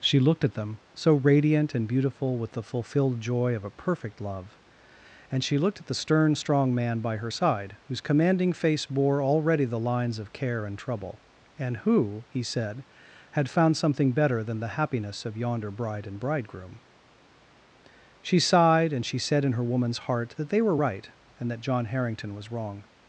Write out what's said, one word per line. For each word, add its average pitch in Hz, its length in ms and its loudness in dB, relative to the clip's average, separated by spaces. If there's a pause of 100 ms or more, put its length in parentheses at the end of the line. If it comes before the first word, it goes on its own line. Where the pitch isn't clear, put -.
She - 160 4
looked 147 240 4
at 139 120 0
them, 107 240 -6 (160)
so - 180 4
radiant 147 640 4
and 113 120 0
beautiful 131 520 0
with 113 140 -6
the - 100 -6
fulfilled 127 580 -2
joy 123 340 0
of 101 80 -8
a 104 60 -10
perfect - 500 -6
love, 98 380 -10 (720)
and 131 120 0
she 143 160 0
looked 190 200 0
at - 60 -20
the - 80 -6
stern, 156 400 4
strong 139 400 2
man 120 280 0
by 113 160 -4
her 113 120 -6
side, 110 480 -2 (140)
whose 123 100 -6
commanding 175 540 2
face 156 320 0
bore 139 360 2
already 151 440 2
the 117 120 -4
lines 120 400 -2
of 104 140 -10
care 120 340 -4
and 101 120 -8
trouble, 101 420 -8 (400)
and 123 180 -4
who, 113 500 0
he 127 160 -4
said, 113 400 -4 (480)
had 143 180 0
found 160 260 4
something 143 380 2
better 127 300 2
than 113 160 -4
the 110 180 -6
happiness 117 480 -4
of 110 100 -6
yonder 113 360 -4
bride 107 340 -6
and 101 140 -10
bridegroom. 107 600 -6 (1400)
She - 180 4
sighed, 165 540 6
and 120 100 -2
she - 140 -6
said 143 260 0
in 135 100 2
her 120 100 0
woman's 120 420 0
heart 117 320 -2
that 147 140 -6
they 208 100 2
were 202 160 2
right, 120 340 -2 (300)
and 120 100 -4
that 117 120 -4
John 123 240 0
Harrington 113 500 -4
was 104 160 -12
wrong. 104 320 -8 (260)